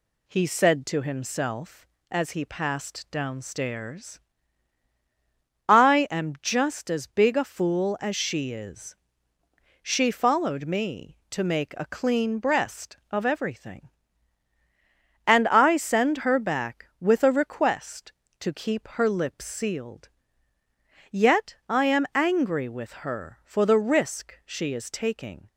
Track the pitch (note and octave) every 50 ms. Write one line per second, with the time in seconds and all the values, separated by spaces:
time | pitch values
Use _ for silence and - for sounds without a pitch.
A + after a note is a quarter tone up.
0 | _ _ _ _ _ _ - F#3+ F3+ D#3 - - G3 E3+ D#3+ C#3+ C3 - - D3+
1 | C3 D3 C3+ C3 B2+ - - - C#3 B2 A2+ A2+ D#3+ - - - _ _ _ _
2 | _ _ - F3 E3 - - E3+ C#3+ _ - - D#3+ D3 C#3 C#3 - - _ -
3 | - _ - D3+ C#3+ C3+ C3 C3+ C3 - - - C3+ B2 A#2 A2+ A2 A2+ C#3 F#3+
4 | - - - - _ _ _ _ _ _ _ _ _ _ _ _ _ _ _ _
5 | _ _ _ _ _ _ _ _ _ _ _ _ _ - G#3 A3+ B3 C4+ C#4+ C#4+
6 | C#4+ - - E3 D#3+ D#3 C#3+ - - - A3+ B3 C4+ D4+ - - - - E3 D3+
7 | C3 _ _ - G#3 A#3+ A#3 C#4 C#4 - - - F3+ E3+ F3 F3+ F#3 G3 G3+ -
8 | G3 G#3 G3 - - - - D#3 C#3 B2+ A#2+ A2 G#2+ G2+ E2 - - - - _
9 | _ _ _ _ _ _ _ _ _ _ _ _ _ _ _ _ _ - - -
10 | C4 B3 G#3+ - - A#3+ C#4 E4 - G#3 C#3+ C#3 D3 D3+ F3+ G3 A3 G3 C3 F#2
11 | - - - _ _ _ - - F#3+ F3+ E3 D#3 D3 _ - - D3+ _ - -
12 | - B3 A#3+ A#3 A3+ A3 A3 A3 G#3+ C4+ D4+ C#4 A#2+ A2 - - - _ - _
13 | _ _ - G#3 G#3 B3 D4 - B3+ F3+ A#2+ _ _ A2+ F#2+ - - C#3 _ _
14 | _ _ _ _ _ _ _ _ _ _ _ _ _ _ _ _ _ _ _ _
15 | _ _ _ _ _ - A3+ A#3 A3+ - - A3 B3+ D#4 E4+ D#4+ - - - A3
16 | A#3+ C#4+ D4+ C4+ - B3+ B3+ C4+ A3 F#3+ D#3 C3+ A#2+ A#2 - _ - _ _ _
17 | F3+ F#3+ A3+ - - C4+ B3+ C#4 D4 _ - - D#4 A#3+ - - - - - -
18 | _ - _ _ _ _ _ _ - F#3 D3+ - - A3 A3 G#3+ _ - - -
19 | A#3 A3 G3+ F3+ E3 C3+ _ - - - - - A3+ G#3+ F#3 C#3+ A#2+ A#2+ G#2+ G#2
20 | - _ _ _ _ _ _ _ _ _ _ _ _ _ _ _ _ _ _ _
21 | - _ - G3 G#3 B3 D#4 G#4 - - - _ _ - A3+ B3+ C#4 C4+ C#4 C#4
22 | C#4+ - _ C#4 D#4 F4 F#4 F4+ C4+ F#3+ E3+ D3 C3 A#2+ A#2 B2 A#2 - - -
23 | - C#3+ B2 A2 F2 E2 - _ _ _ - G#3 G#3 G3 A3 A3 G#3 A3+ D4+ D#4
24 | E3 - - - - - - _ _ - - - E3+ D3 C3 A#2+ - - - -
25 | - A3+ A3 - C3+ A2 E2+ D2 - - _